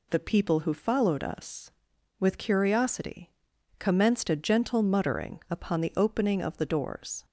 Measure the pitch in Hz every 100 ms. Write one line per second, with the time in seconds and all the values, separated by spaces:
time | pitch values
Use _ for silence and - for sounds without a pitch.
0 | _ 165 - 214 202 160 156 151 - 269
1 | 214 151 - - - - - _ _ _
2 | _ _ 190 - - 196 196 214 254 -
3 | - - 175 _ _ _ _ _ - 185
4 | 214 240 - 151 - 220 233 233 202 196
5 | 160 90 - - - 175 - 165 165 -
6 | 214 - 202 196 160 - 151 156 - -
7 | - - _